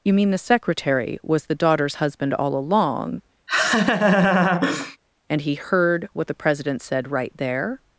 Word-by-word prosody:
"You 200 - +3
mean 200 0 +4
the 190 - 0
secretary 155 - 0
was 155 -2 -1
the 155 - -2
daughter's 155 -2 +2
husband 140 -2 -3
all 140 +1 -1
along, 170 +11 -1 2.1
and 150 -1 -1
he 145 -1 -2
heard 175 0 +1
what 160 - -5
the 145 - -4
president 145 -4 -2
said 130 +1 -5
right 130 -3 -4
there?" 135 - -4
150 Hz, 145 wpm, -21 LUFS, 140-175 Hz, 2.1 s, mean